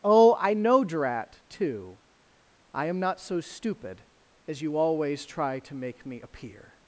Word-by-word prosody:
"Oh, 225 +3 +9
I 195 +1 +3
know 235 +5 +5
drat, 145 - -4
too; 95 -3 -6 0.7
I 145 - -2
am 175 +2 -3
not 185 0 -1
so 185 -2 -4
stupid 165 - -9 0.4
as 155 -2 -8
you 155 -1 -3
always 155 -3 0
try 140 -3 -4
to 140 +2 -16
make 125 -2 -10
me 125 -3 -12
appear. - - -19
155 Hz, 155 wpm, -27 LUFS, 135-190 Hz, 0.7 s, Oh